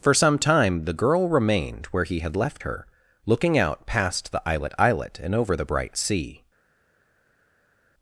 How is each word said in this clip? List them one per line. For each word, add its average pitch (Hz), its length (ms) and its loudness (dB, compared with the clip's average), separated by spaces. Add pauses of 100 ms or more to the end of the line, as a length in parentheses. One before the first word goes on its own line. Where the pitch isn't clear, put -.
For 139 140 4
some 147 240 4
time 104 460 2
the 85 80 -2
girl 165 360 0
remained 107 580 0
where 90 180 -2
he 85 140 -4
had 80 160 -6
left 113 280 -4
her, - 260 -10 (380)
looking 147 340 2
out 82 280 0
past - 440 -2
the - 160 -4
islet 76 320 -2
islet 95 440 2
and 87 120 -2
over 104 220 0
the 73 100 -2
bright 67 320 -4
sea. 76 480 -4 (1600)